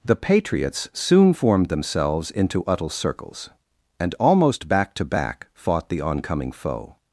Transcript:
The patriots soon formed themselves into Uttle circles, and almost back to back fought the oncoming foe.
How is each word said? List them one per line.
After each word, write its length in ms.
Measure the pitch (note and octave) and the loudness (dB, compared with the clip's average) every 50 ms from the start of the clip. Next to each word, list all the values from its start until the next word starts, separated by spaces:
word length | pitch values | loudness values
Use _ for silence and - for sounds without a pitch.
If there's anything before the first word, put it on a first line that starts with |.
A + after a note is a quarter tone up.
| _ | _
The 120 | - A2+ | 0 0
patriots 720 | - - - G3 G#3+ G3+ - - C#2+ C#2 C#2 - - - - _ | 0 2 2 2 2 2 0 -4 -2 -2 -4 -4 -8 -12 -12 _
soon 400 | - - - F3 F#3+ G3 F#3 | -10 0 4 6 8 8 6
formed 360 | E3 - - A#2 G#2 F#2 F2+ | 4 4 2 4 4 4 2
themselves 640 | E2 E2 D2+ C#2+ - - F2 C#2+ D2 D2+ E2 E2 - | 0 0 -4 -4 -4 -2 -2 0 0 -2 -4 -6 -6
into 320 | - G#2 G2 F2+ - F#2 - | -2 -2 -2 0 0 -2 0
Uttle 260 | - F#2 - E2 D#2 | 0 -2 -2 -2 -8
circles, 580 | - - - D2 - - - - - - - - _ _ _ _ _ _ _ _ _ _ | -8 -4 -4 -4 -4 -6 -14 -16 -16 -18 -18 -18 _ _ _ _ _ _ _ _ _ _
and 160 | F2 F2+ - - | -6 -6 -2 0
almost 480 | A#2 D3 F#3+ F#3+ E3 D3 A#2 - - D2+ | 2 4 4 4 4 2 0 -2 -2 0
back 260 | G2 G2 G2 - _ | 0 0 0 -2 _
to 100 | - E2 | -8 -4
back 440 | C2 - - C#2 A1 A#1 _ - _ _ | -2 -2 -2 -2 -4 -6 _ -16 _ _
fought 340 | _ - F#2+ E2+ D#2+ - _ | _ -2 -2 -2 -2 -2 _
the 120 | F2+ D#2 | -6 -4
oncoming 520 | D2 D#2 D2+ C#2+ - - E2 D2 B1+ B1+ | -2 -2 -4 -4 -4 -4 -4 -4 -4 -6
foe. 420 | C2 - - D#2 B1+ A1 G#1 G1+ - _ _ _ | -10 -8 -6 -6 -6 -6 -10 -14 -20 _ _ _